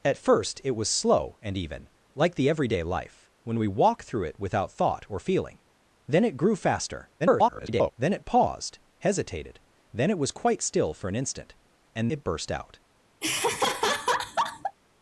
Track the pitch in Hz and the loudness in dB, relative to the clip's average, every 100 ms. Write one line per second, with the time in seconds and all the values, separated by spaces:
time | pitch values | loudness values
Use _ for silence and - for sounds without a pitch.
0 | - - - 202 98 - 135 113 107 - | 0 0 4 4 2 -4 -4 -2 0 0
1 | 226 170 67 - 107 95 82 69 - _ | 2 2 2 -8 -6 -4 -4 -8 -14 _
2 | _ 127 170 170 135 160 127 90 82 87 | _ 0 0 4 2 2 0 0 0 -4
3 | 58 - _ _ 120 113 107 98 196 233 | -6 -18 _ _ -4 0 0 4 2 2
4 | - 120 80 - 95 104 87 - 170 - | -6 -4 -4 -4 -2 -2 -2 0 0 0
5 | - 98 - 185 71 - _ _ _ _ | -6 -6 0 0 -2 -12 _ _ _ _
6 | - 156 226 131 175 208 165 98 - 62 | 0 2 2 2 0 2 0 0 -2 -10
7 | - _ 160 - 226 - - 113 - - | -14 _ 2 4 4 0 -4 2 0 2
8 | 139 190 - 247 160 65 - - _ _ | -2 -2 0 2 2 -2 -10 -12 _ _
9 | 175 185 - 82 62 - _ _ _ 101 | 0 0 -4 -8 -10 -18 _ _ _ -2
10 | 151 196 135 - 240 226 - 185 95 76 | 0 0 -2 0 0 0 0 0 0 -2
11 | 95 107 135 - - - _ _ _ 113 | -4 -4 -4 -8 -14 -20 _ _ _ -2
12 | 113 139 - 80 - 73 - - _ _ | -2 -2 -4 -4 -4 -6 -8 -20 _ _
13 | _ _ 311 - 427 - - - 415 587 | _ _ -4 -2 -2 0 -2 0 -2 0
14 | - - - - - - - _ _ _ | 0 -2 -2 -2 -4 -4 -10 _ _ _